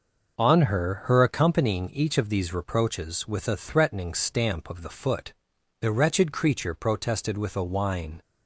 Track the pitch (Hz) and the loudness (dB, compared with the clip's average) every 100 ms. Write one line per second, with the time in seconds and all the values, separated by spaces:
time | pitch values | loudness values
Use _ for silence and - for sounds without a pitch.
0 | _ _ _ - 117 170 127 98 87 98 | _ _ _ 0 4 6 4 2 -2 -4
1 | - 127 127 - 165 170 127 92 90 135 | 2 4 4 4 2 4 2 0 -4 -2
2 | 156 - 107 104 85 87 - 113 113 - | 0 0 0 0 0 -4 -2 0 0 -2
3 | 80 82 - 104 - 101 - 156 156 101 | -8 -8 -6 -4 -4 -4 -2 0 0 -2
4 | 87 - - 123 117 82 - 92 80 - | -6 -4 -4 -2 -2 -2 -8 -12 -12 -6
5 | 135 113 - _ _ _ _ _ 113 107 | -4 -4 -6 _ _ _ _ _ -2 2
6 | 156 - 175 - 160 127 92 80 113 107 | 2 2 0 2 0 0 -4 -2 -2 -2
7 | - 110 - 101 104 98 90 95 101 92 | -2 -4 -4 -4 -4 -4 -2 -2 -2 -2
8 | 80 80 _ _ | -6 -12 _ _